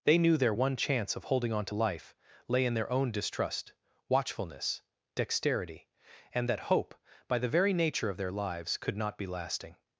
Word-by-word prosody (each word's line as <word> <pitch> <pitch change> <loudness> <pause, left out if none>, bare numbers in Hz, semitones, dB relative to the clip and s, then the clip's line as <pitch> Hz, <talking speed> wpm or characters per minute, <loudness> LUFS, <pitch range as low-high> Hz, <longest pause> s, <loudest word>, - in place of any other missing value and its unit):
They 155 - +8
knew 165 -1 +6
their 125 -6 +4
one 130 +5 +1
chance 125 -8 +1
of - - -9
holding 120 -4 +1
on 105 -1 0
to 105 - -5
life 105 -6 -2 0.3
lay 125 +1 +3
in 120 - +1
their 110 0 -1
own 130 -1 +2
distrust, 105 -1 -2 0.3
watchfulness, - - 0 0.3
dexterity, - - -1 0.5
and 120 0 0
that 115 - +1
hope, - - +1 0.3
by 125 - +2
the 125 +1 0
very 190 +9 +4
nature 160 - +2
of 95 - -6
their 95 -2 -2
lives, 90 -4 -2
could - - -3
not 105 -1 -3
be 100 - -4
lasting. 90 -2 -5
115 Hz, 185 wpm, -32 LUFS, 105-130 Hz, 0.5 s, They